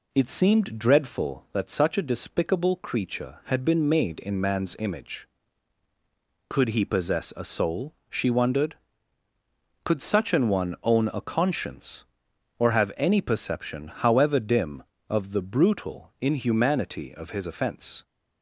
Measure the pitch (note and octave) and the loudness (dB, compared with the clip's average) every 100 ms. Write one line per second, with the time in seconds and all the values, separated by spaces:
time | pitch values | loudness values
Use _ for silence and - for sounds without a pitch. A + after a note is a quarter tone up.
0 | _ C3+ B2+ - F#3 A3 G3 A2+ A#2 D3 | _ 0 0 4 4 4 2 0 6 6
1 | D3 - D2 C2+ _ G2+ - - D#3 - | 4 -4 -4 -6 _ -6 -4 0 2 0
2 | C#3 A#2+ - - E3 F3+ F3+ F#3 - A2+ | -2 -4 -2 -4 0 0 0 -2 -4 -4
3 | F#2+ - C2+ C#2 - B2+ C3 E3 D3 D#3+ | -4 -8 -12 -14 -4 -2 2 2 2 2
4 | G2+ D#2 G2+ G2 G2 G2 F#2+ - G#2+ D#2 | 0 -4 -4 -2 0 0 -4 -4 -6 -6
5 | A#1+ - - _ _ _ _ _ _ _ | -10 -16 -16 _ _ _ _ _ _ _
6 | _ _ _ _ _ C#3 A#2+ A2 G2 G2 | _ _ _ _ _ 0 2 2 0 0
7 | F2+ E2+ - - F2 - F2 F2 C#3+ _ | 0 -2 -4 -8 -8 -2 -2 -2 -8 _
8 | _ - B2+ A#2+ B2 C3 D#3 - _ _ | _ -2 0 2 2 0 -2 -6 _ _
9 | _ _ _ _ _ _ _ _ - - | _ _ _ _ _ _ _ _ -2 -2
10 | - G#3 G#3+ D#3+ A#2 F#2+ F2+ - A#2 A2+ | 2 0 2 2 2 2 0 -2 2 4
11 | A2 G#2 - - F#3 - - C2+ - - | 2 -2 -4 0 0 -2 -8 -12 -18 -20
12 | _ _ _ _ _ _ A#2 A2+ G2+ - | _ _ _ _ _ _ 2 4 0 0
13 | D3+ G#3 - A2 - D#2+ - D2+ D#2 - | 2 2 2 -2 -2 -6 -6 -10 -12 -2
14 | A#2+ A#2 D3 C#3+ G#2+ A#2 D#2+ C#2 - _ | 2 4 4 0 2 0 0 -8 -16 _
15 | _ A2 G2 G2+ F#2 A#2 F#3+ G#3 - - | _ -4 -2 -4 -2 2 2 2 -6 -10
16 | - _ C3 D3 A#2+ A2 B2 D3 F2+ - | -18 _ -2 0 0 2 2 2 -2 -6
17 | C2+ - E2 G2+ F2 - B2 C#2+ - - | -10 -12 -8 -6 -6 -4 -6 -4 -12 -12
18 | _ _ _ _ | _ _ _ _